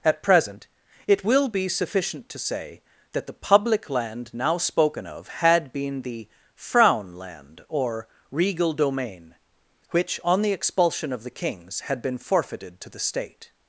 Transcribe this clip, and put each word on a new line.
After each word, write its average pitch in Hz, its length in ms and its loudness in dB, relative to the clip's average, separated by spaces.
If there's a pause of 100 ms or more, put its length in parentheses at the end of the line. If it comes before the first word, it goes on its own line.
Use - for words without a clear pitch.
At - 200 2
present, 135 440 4 (400)
it 196 160 4
will 262 240 4
be 190 200 -2
sufficient 170 640 -2
to - 100 -12
say, 82 420 -6 (320)
that - 140 -4
the - 60 -14
public 208 560 2
land 120 440 -4
now 139 240 0
spoken 151 480 0
of 80 220 -12
had 165 460 2
been 139 300 -4
the 117 260 -10 (260)
frown 117 640 2
land 80 500 -14
or 120 400 -2 (240)
regal 170 400 0
domain, 131 640 -2 (540)
which - 340 -2
on 190 200 2
the 208 80 0
expulsion 170 600 0
of 113 120 -6
the 120 80 -8
kings 95 500 -8
had 123 220 -4
been 127 160 -2
forfeited 98 600 -2
to 117 100 -14
the 107 100 -14
state. - 520 -6 (160)